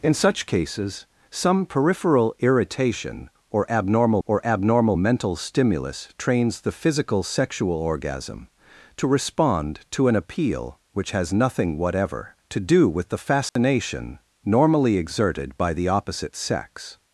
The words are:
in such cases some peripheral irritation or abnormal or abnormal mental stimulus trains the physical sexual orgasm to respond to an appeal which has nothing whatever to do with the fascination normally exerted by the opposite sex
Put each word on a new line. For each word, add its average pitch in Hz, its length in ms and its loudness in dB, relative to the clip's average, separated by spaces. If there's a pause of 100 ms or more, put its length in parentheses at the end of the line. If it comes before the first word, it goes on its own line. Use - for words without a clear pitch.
in 151 120 4
such - 320 0
cases 98 580 -4 (240)
some 185 380 0
peripheral 143 720 2
irritation 113 880 0 (220)
or 104 200 0
abnormal 110 560 2
or 104 200 0
abnormal 110 520 2
mental 98 400 0
stimulus 80 800 -2
trains 120 440 -2
the 104 120 -4
physical 135 500 -2
sexual 98 540 -2
orgasm 69 720 -6 (480)
to 151 100 -2
respond 117 720 0 (100)
to 127 180 2
an 113 80 4
appeal 76 600 -4 (120)
which 98 200 -4
has 90 220 -2
nothing 101 460 0
whatever 87 560 -4 (140)
to - 100 -6
do 131 300 4
with 85 180 -2
the 107 100 -6
fascination 120 1000 -2 (240)
normally 131 540 4
exerted 82 600 -2
by 87 160 0
the 87 140 -2
opposite 92 480 -2
sex - 640 -8 (160)